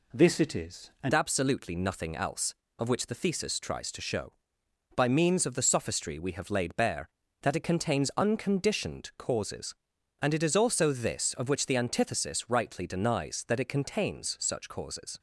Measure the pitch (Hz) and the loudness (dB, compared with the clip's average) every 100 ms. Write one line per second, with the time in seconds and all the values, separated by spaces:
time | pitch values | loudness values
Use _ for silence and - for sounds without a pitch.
0 | _ 117 165 170 151 92 82 - - _ | _ 6 6 6 0 0 -6 -12 -20 _
1 | 170 151 - - 135 127 - 87 95 - | 2 2 2 0 2 0 -2 -2 -2 -2
2 | 82 73 90 - - - _ - 117 123 | -6 -2 -4 -2 -6 -6 _ -6 -2 0
3 | - 120 190 - 69 - - 64 58 - | -2 -2 -2 -2 -6 -6 -4 -6 -6 -8
4 | - 92 64 _ _ _ _ _ _ - | -4 -4 -6 _ _ _ _ _ _ 2
5 | 123 135 175 180 147 127 - 165 - - | 4 6 4 4 0 2 4 4 2 -6
6 | - 76 92 87 87 101 85 - 113 76 | -6 -4 -4 -6 -2 0 0 0 0 0
7 | 73 _ _ _ 139 156 - 170 - 139 | -10 _ _ _ -2 0 0 0 2 0
8 | 135 - 208 220 - 196 208 202 85 67 | 2 2 2 2 0 2 2 0 -4 -8
9 | - - - 117 98 60 - - _ _ | -14 -8 -2 0 -2 -8 -12 -14 _ _
10 | _ _ 147 156 160 196 233 - 156 131 | _ _ 0 2 2 4 4 4 2 2
11 | 110 67 - - 123 139 - 127 120 - | -2 -2 -4 -2 -2 0 2 0 2 0
12 | 240 113 - - - 120 110 - 90 92 | 0 -2 -4 -6 0 0 0 -6 -6 0
13 | 113 107 71 - - 117 131 143 135 - | 2 0 -2 -8 -2 0 0 -2 -2 -2
14 | 160 80 - - - - - - 71 - | -2 -2 -8 -4 -4 -6 -8 -10 -8 -10
15 | - - | -12 -14